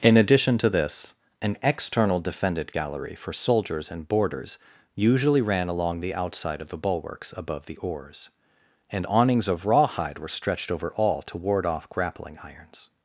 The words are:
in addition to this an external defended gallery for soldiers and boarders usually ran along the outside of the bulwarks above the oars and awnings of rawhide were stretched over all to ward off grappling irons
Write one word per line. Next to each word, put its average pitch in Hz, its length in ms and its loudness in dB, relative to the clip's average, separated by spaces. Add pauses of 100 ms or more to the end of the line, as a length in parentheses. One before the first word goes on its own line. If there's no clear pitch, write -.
in 113 160 10
addition 123 400 6
to 110 120 2
this 82 440 -2 (300)
an 104 180 -2
external 113 580 2
defended 85 540 -2
gallery 73 440 -6
for - 180 -10
soldiers 98 580 0
and 82 160 -10
boarders 101 500 -2 (380)
usually 131 460 4
ran 98 260 0
along 85 320 -2
the 87 160 -4
outside 85 460 -4
of 78 80 -12
the 85 80 -10
bulwarks 82 600 -6
above 78 280 -8
the - 120 -12
oars 71 520 -10 (640)
and 95 160 -4
awnings 117 420 4
of 87 180 -2
rawhide 104 520 2
were 78 100 -10
stretched - 420 -4
over 82 260 -4
all 95 260 0
to - 160 -12
ward 95 280 0
off 80 220 -2
grappling 78 560 -6
irons 76 460 -20 (140)